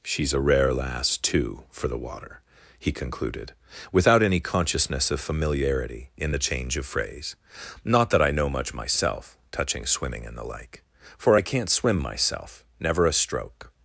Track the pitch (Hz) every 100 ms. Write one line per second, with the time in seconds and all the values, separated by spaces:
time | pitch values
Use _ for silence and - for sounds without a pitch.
0 | - - 71 69 71 67 67 65 65 60
1 | 62 - - 82 58 50 - - 71 60
2 | 60 - - - _ _ - _ - -
3 | 62 - 62 58 - - _ - - 92
4 | 92 117 107 90 - 92 82 - - 67
5 | - 71 - 78 78 71 69 65 60 58
6 | 65 - 76 73 - 65 64 65 64 64
7 | 50 - - - _ - - - 110 120
8 | 117 85 73 76 71 67 64 - 55 -
9 | 78 50 - _ _ - - - - -
10 | 67 57 57 57 57 - - - _ _
11 | - - - 107 101 131 107 - 123 95
12 | 64 53 - - - - _ _ 80 82
13 | 82 76 - 60 50 _ - _